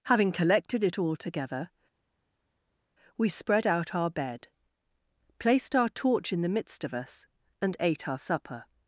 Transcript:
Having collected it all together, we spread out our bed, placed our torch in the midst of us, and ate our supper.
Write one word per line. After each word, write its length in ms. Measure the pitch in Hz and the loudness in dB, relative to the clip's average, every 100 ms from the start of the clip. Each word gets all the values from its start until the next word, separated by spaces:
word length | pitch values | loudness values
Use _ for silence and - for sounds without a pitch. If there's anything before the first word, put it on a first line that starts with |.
Having 280 | - 233 196 | 4 4 4
collected 500 | 180 170 202 - 240 | 2 2 2 2 0
it 160 | 196 190 | 0 0
all 160 | 165 | -2
together, 540 | 160 - 165 131 131 175 _ _ _ _ _ _ _ _ _ _ _ _ _ _ - | -2 -6 -6 -6 -6 -8 _ _ _ _ _ _ _ _ _ _ _ _ _ _ -2
we 120 | 226 | -2
spread 380 | - - 208 220 | -2 0 2 2
out 280 | 170 165 | 0 0
our 140 | 180 170 | -2 -2
bed, 380 | 165 135 120 - _ _ _ _ _ _ _ _ _ | -2 -6 -8 -16 _ _ _ _ _ _ _ _ _
placed 360 | 233 254 - | 2 2 4
our 140 | 269 233 | 2 2
torch 420 | - 262 247 - | 2 2 2 2
in 120 | 175 | 0
the 60 | 175 | 0
midst 360 | 214 - - | 0 -4 -10
of 80 | 139 | -6
us, 340 | 123 127 - - _ _ _ | -6 -6 -14 -20 _ _ _
and 140 | 196 175 | -4 0
ate 260 | 175 156 - | 0 0 -4
our 120 | 135 | -6
supper. 460 | - 165 - 120 - _ | -4 -4 -4 -14 -14 _